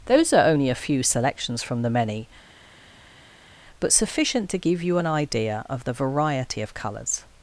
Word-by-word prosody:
Those 290 Hz, +5 st, +4 dB
are -, -, +7 dB
only 145 Hz, -4 st, +3 dB
a 125 Hz, -, 0 dB
few 135 Hz, +2 st, -2 dB
selections 120 Hz, -2 st, 0 dB
from 120 Hz, 0 st, -4 dB
the 120 Hz, -, 0 dB
many, 115 Hz, -1 st, -2 dB, 1.5 s
but -, -, 0 dB
sufficient 250 Hz, -, +3 dB
to 190 Hz, -, -2 dB
give 175 Hz, 0 st, -1 dB
you 175 Hz, 0 st, 0 dB
an 175 Hz, -1 st, 0 dB
idea 115 Hz, -9 st, -2 dB
of 135 Hz, -3 st, -7 dB
the 125 Hz, -, -4 dB
variety 135 Hz, -2 st, -2 dB
of 105 Hz, -, -8 dB
colors. -, -, -5 dB
135 Hz, 170 wpm, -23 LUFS, 120-175 Hz, 1.5 s, are